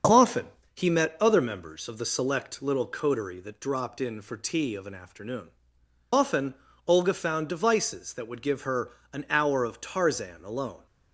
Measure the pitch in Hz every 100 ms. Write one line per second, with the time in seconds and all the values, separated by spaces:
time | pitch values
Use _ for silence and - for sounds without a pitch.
0 | - 233 240 - - _ _ - 180 165
1 | 160 - 226 208 120 98 82 78 - 110
2 | 117 - 127 139 - - 139 135 117 -
3 | 147 123 98 90 95 - 135 131 123 -
4 | 127 107 104 110 - 165 139 98 95 95
5 | 90 - 104 123 82 _ _ _ _ _
6 | _ 262 277 147 135 - _ _ - 180
7 | 180 185 170 160 151 170 220 220 - 92
8 | - - 113 120 139 135 135 127 - -
9 | _ 139 - 151 151 135 117 - - 185
10 | 170 123 95 85 92 117 127 82 _ _
11 | _